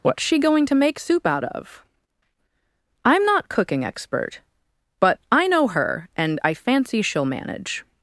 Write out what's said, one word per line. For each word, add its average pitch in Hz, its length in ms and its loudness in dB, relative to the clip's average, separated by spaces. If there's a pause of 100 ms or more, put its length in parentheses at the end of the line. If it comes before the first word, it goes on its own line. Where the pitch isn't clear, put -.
"What's - 220 -2
she 330 160 0
going 302 280 2
to 285 80 0
make 285 240 2
soup 339 260 -2
out 143 180 0
of?" - 400 -12 (1200)
"I'm 339 200 4
not 415 240 0
cooking 143 360 -2
expert. - 560 -8 (580)
But 185 200 2 (120)
I 330 160 4
know 320 200 2
her 165 480 -2
and 160 280 -2
I 160 100 2
fancy 247 480 0
she'll 151 240 -2
manage." - 600 -6 (180)